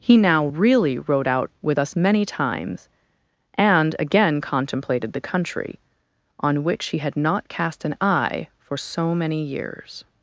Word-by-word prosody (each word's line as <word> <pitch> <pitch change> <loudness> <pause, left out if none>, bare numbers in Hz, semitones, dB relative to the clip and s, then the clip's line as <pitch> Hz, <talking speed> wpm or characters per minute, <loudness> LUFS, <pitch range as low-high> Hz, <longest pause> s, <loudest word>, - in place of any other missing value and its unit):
He 240 -1 +8
now 160 -8 +5
really 170 - +3
rode 135 -1 0
out 130 0 0
with 150 -1 0
us 145 +5 -1
many 205 +4 +3
times, - - -4 0.7
and 180 -6 +4
again 155 -3 +3
contemplated 130 -4 -3
the - - -6
country, 180 -3 -4 0.6
on 145 0 0
which 175 - -1
he - - -3
had 150 -2 -5
not 155 +2 0
cast 165 0 -4
an 150 - -4
eye 195 -6 +1
for 140 - -7
so 165 +4 -3
many 160 -2 -2
years. 140 - -9
155 Hz, 155 wpm, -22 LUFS, 145-180 Hz, 0.7 s, He